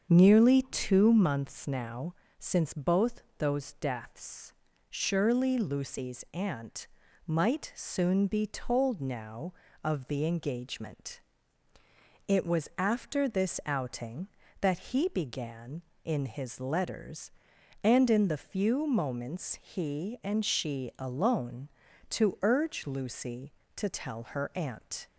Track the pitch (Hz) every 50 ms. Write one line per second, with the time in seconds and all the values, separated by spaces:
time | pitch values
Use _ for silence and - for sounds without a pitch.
0 | _ - 170 175 185 196 214 220 226 247 262 262 254 - - - - - 190 190
1 | 208 226 233 220 185 151 143 139 139 - - - - 147 135 127 120 113 113 120
2 | 139 175 - _ _ _ _ _ - - - 180 165 - - 147 135 - 170 185
3 | 220 240 - - - _ _ _ 156 147 143 143 139 - - _ - 143 127 117
4 | 117 - _ - - - - - - - _ _ _ _ _ _ _ _ - -
5 | - - 202 190 202 226 240 247 262 262 254 254 208 135 143 143 139 - - -
6 | 127 127 123 - - _ - 170 196 202 135 - - - _ - - - - _
7 | _ _ _ _ _ - 156 160 175 220 285 320 - - - - - - - -
8 | 175 180 185 196 202 190 - 214 214 208 - - - - 240 254 269 269 233 165
9 | 139 131 123 113 110 110 110 113 139 180 - - _ _ _ _ - 156 156 139
10 | 131 - 151 143 151 160 175 165 - 151 127 123 123 - - - 110 104 - -
11 | _ - - - _ _ _ _ _ _ _ _ _ _ _ - _ _ _ _
12 | _ _ _ _ _ - 196 196 - 170 170 165 147 - - - 185 202 233 247
13 | - - - 285 285 254 - 190 190 180 - - - - 143 135 127 123 - -
14 | 123 113 113 139 190 - _ _ - - _ - - 190 180 - - - - 262
15 | 320 370 - 190 156 123 - 139 120 117 113 113 117 123 143 170 _ _ _ _
16 | _ 165 156 147 139 117 - - 135 120 - - 131 131 147 180 185 139 110 113
17 | 113 127 151 - - - - - _ _ _ _ _ _ - - - 214 240 262
18 | 262 233 220 214 208 180 151 - - _ - 185 196 214 247 277 311 311 262 202
19 | 156 135 123 120 120 123 160 180 - - - - _ - - 196 165 147 143 147
20 | 170 208 240 - - 196 208 220 214 - - - - 151 143 135 127 - _ -
21 | 131 131 123 135 180 247 254 165 123 120 120 123 139 - - _ _ - - -
22 | - - - - 226 202 - - - 214 247 285 320 311 - - - 143 131 135
23 | 131 123 - - - 127 120 123 131 143 _ _ _ _ _ - - 196 - -
24 | - 139 113 113 117 - - 143 143 - _ 185 160 135 110 - _ _ - -
25 | - _ _